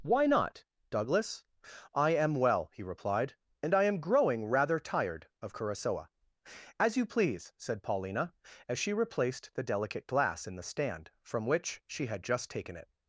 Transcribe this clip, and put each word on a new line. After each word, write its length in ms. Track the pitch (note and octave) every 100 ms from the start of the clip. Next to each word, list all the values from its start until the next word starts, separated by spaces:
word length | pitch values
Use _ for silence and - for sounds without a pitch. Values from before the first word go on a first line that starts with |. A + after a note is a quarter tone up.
"Why 220 | C#3+ B3+
not, 380 | D4 C4 G2 - _ _ _
Douglas?" 560 | G#2+ A2 F3+ A3+ - _ _ - - -
"I 220 | C#3 D3+
am 240 | D#3+ D#3 C#3+
well," 320 | B2 G2 D#2
he 80 | -
replied, 540 | F#2 F2 G#2 G2+ C#3 - _ _
"and 100 | D#3+
I 80 | F#3+
am 160 | G3+ G3
growing 480 | E3 C4 G#3 A#2 G#2+
rather 320 | C3 D3 E3
tired 480 | - F3 G2+ E2 - _
of 100 | G2+
curaçoa." 560 | - G#2+ G2+ A#2+ F2 E2 _ _ _ - - - _
"As 160 | A3 A#3+
you 80 |
please," 480 | A3+ A#3+ F3+ F2 - _
said 240 | - G#2+
Paulina, 500 | - G2 F#2+ G#2 F3 _ - - -
as 120 | B2
she 160 | -
replaced 560 | G#3 A3+ - B2+ C3 - -
the 60 |
delicate 440 | B2 G2+ G#2+ - -
glass 420 | C3 B2 E2+ -
in 80 | F2+
the 60 |
stand 480 | - - C#3 E2 E2+ _
from 240 | - A#2 A2
which 360 | E3 - - _
she 200 | - B2+
had 180 | G2+
just 260 | F2 B2 -
taken 280 | A2+ F#2 E2+
it. 100 | - _